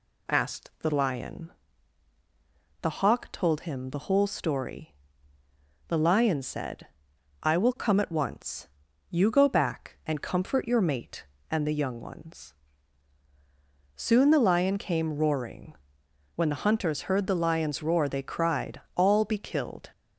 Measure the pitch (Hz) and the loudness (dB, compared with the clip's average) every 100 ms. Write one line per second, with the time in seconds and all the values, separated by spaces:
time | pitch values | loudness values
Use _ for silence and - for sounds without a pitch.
0 | _ _ - 143 123 - - _ 160 147 | _ _ -2 -2 -2 -10 -18 _ -2 0
1 | 135 127 65 53 165 _ _ _ _ _ | 0 -2 -8 -10 -14 _ _ _ _ _
2 | _ _ _ _ _ _ _ _ 170 - | _ _ _ _ _ _ _ _ -4 2
3 | 196 247 - - 170 156 175 131 131 143 | 2 2 -2 0 0 0 -2 -6 -6 -8
4 | - 196 202 - 165 139 127 - - _ | 0 0 0 -2 -2 -2 -4 -8 -16 _
5 | _ _ - _ _ _ _ _ - 160 | _ _ -20 _ _ _ _ _ -2 2
6 | 160 202 240 147 135 - 73 - - _ | 4 4 4 0 -4 -8 -8 -10 -14 _
7 | _ _ _ _ 156 170 226 - - 196 | _ _ _ _ 0 2 2 0 2 2
8 | - 160 123 71 - - - _ _ _ | 2 -2 -2 -4 -12 -12 -16 _ _ _
9 | _ 170 208 277 277 180 127 117 - _ | _ 0 4 6 4 4 0 -4 -18 _
10 | - 156 - 180 185 269 - 240 175 131 | -6 -6 -2 -2 0 -2 0 2 2 0
11 | - - - _ _ 160 151 147 135 117 | -6 -18 -18 _ _ -2 0 0 -2 -4
12 | - - 160 - - _ _ _ _ _ | -10 -12 -14 -18 -20 _ _ _ _ _
13 | _ _ _ _ _ _ _ _ _ - | _ _ _ _ _ _ _ _ _ -14
14 | - 233 277 302 214 175 185 202 - 165 | 2 4 6 6 6 4 2 -2 -2 0
15 | 160 147 156 139 117 - - - _ _ | 0 0 0 0 -4 -10 -18 -20 _ _
16 | _ _ _ - 160 147 202 214 170 151 | _ _ _ -2 -2 0 0 0 0 -4
17 | - 196 190 180 165 165 156 143 156 170 | -2 -2 0 0 0 0 -2 -2 0 0
18 | 143 139 135 - 165 143 - - _ - | 0 -2 -6 -2 0 0 -4 -10 _ 0
19 | 190 208 208 208 - 151 123 - - _ | 4 4 2 -2 -2 -6 -4 -10 -16 _
20 | _ | _